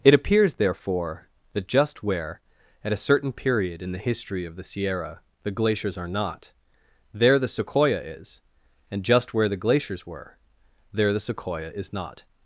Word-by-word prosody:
It 140 - +11
appears, 200 +4 +6
therefore, 90 -3 -2 0.3
that 100 -2 -4
just 145 +5 +2
where, 90 -6 -3 0.4
at 105 - -1
a - - -1
certain 140 +5 +3
period 100 -10 -1
in 90 0 -6
the 90 - -6
history 100 -5 -3
of 85 -1 -12
the 95 - -11
Sierra, 95 -1 -4 0.2
the 105 - -3
glaciers 105 -2 0
are 90 -1 -6
not, 100 +3 -4 0.6
there 120 +5 +7
the 130 -2 0
sequoia - - +2
is, - - -13 0.5
and 100 -1 -5
just 120 +3 +4
where 110 -2 +3
the 100 - -3
glaciers 95 -2 0
were, - - -14 0.6
there 105 -1 +3
the 105 - 0
sequoia 90 -7 -5
is 100 +3 -9
not. - - -8
105 Hz, 170 wpm, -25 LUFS, 90-120 Hz, 0.6 s, It